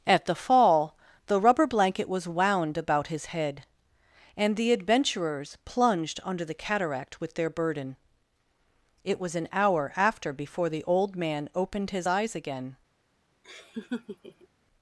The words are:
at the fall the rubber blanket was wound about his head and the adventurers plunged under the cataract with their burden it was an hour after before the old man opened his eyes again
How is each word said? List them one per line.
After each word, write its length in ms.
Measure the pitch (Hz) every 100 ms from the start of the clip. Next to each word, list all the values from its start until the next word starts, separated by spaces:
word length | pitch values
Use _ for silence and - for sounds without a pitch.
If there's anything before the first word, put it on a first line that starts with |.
| -
at 180 | 185
the 100 | -
fall 600 | 170 - 254 220 160 156 _ _ _ -
the 120 | 202
rubber 280 | 220 254 302
blanket 420 | 220 190 190 -
was 180 | 185 170
wound 500 | 165 190 196 156 151
about 300 | 160 147 143
his 180 | 160
head 400 | - 170 151 143 - _ _ _ _ _ -
and 200 | - 208
the 160 | 214 233
adventurers 880 | 233 180 240 277 202 165 143 143 -
plunged 540 | - - 247 180 156 -
under 220 | - 180
the 80 | 160
cataract 680 | 156 - 208 170 131 139 -
with 160 | 165
their 140 | - 165
burden 480 | 151 165 147 135 131 _ _ _ _ _ _ _ _ _ _
it 160 | 185 196
was 160 | 180
an 120 | 165 165
hour 420 | 190 202 170 139
after 380 | - 202 - 160
before 360 | 139 143 - 170
the 140 | 156
old 300 | - 180 202
man 340 | 185 160 147 147
opened 340 | 180 190 214 196
his 180 | 190
eyes 300 | 175 185 220
again 420 | 170 147 131 127 131 _ _ _ _ _ _ - - - 226 - 233 - 196 - _ _ _ _ _